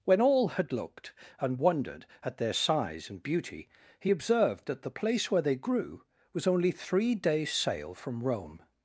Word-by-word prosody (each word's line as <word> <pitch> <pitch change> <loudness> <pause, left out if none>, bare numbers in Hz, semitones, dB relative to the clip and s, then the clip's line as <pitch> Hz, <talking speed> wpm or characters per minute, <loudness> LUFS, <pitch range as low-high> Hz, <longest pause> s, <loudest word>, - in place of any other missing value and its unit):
When 185 0 +6
all 260 -3 +6
had 180 -7 -2
looked 125 -4 -7 0.3
and 130 -1 -1
wondered 155 -4 +1 0.2
at - - -6
their - - -1
size 80 +1 +1
and 100 -2 -12
beauty 165 +4 -4 0.3
he 195 - +1
observed 225 +2 +3
that - - -5
the - - -6
place 225 +1 -1
where 180 -4 +4
they 140 -3 +1
grew 245 - -3 0.3
was - - -3
only 180 -1 +4
three 225 +9 +1
days' 155 -6 0
sail 75 +4 -1
from 120 +4 -7
Rome. 95 -12 -4
170 Hz, 175 wpm, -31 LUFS, 130-200 Hz, 0.3 s, When